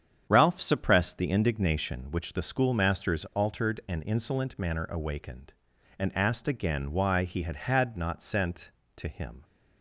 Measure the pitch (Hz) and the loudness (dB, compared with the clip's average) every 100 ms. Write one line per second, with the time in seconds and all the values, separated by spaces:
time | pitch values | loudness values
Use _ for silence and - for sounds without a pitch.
0 | _ _ _ 110 160 - - 151 - 95 | _ _ _ 6 6 4 0 0 6 4
1 | 87 - 80 98 110 113 92 76 - 64 | 4 -2 0 4 2 2 2 2 -2 -8
2 | 67 82 - - - - 131 117 98 98 | -4 -4 -2 -4 -4 0 0 4 2 2
3 | - 85 - 101 104 - 113 110 - 85 | 0 -2 -2 -2 -2 0 -2 -2 -6 -6
4 | 82 113 - 135 131 - 87 82 82 85 | -2 -2 0 -2 -4 -4 -2 -2 -2 -4
5 | 76 73 - 64 69 _ _ _ _ - | -4 -4 -8 -14 -16 _ _ _ _ -4
6 | 95 98 104 120 - 120 90 73 69 82 | -2 2 0 0 -4 -2 -2 -2 -2 0
7 | 98 92 90 92 82 82 - 131 123 113 | 2 2 0 -2 -4 -6 0 0 0 -2
8 | 85 85 - 107 90 87 - _ _ - | -4 -4 -4 0 -2 -4 -14 _ _ -10
9 | 92 - 67 62 - _ _ _ | -10 -6 -10 -10 -20 _ _ _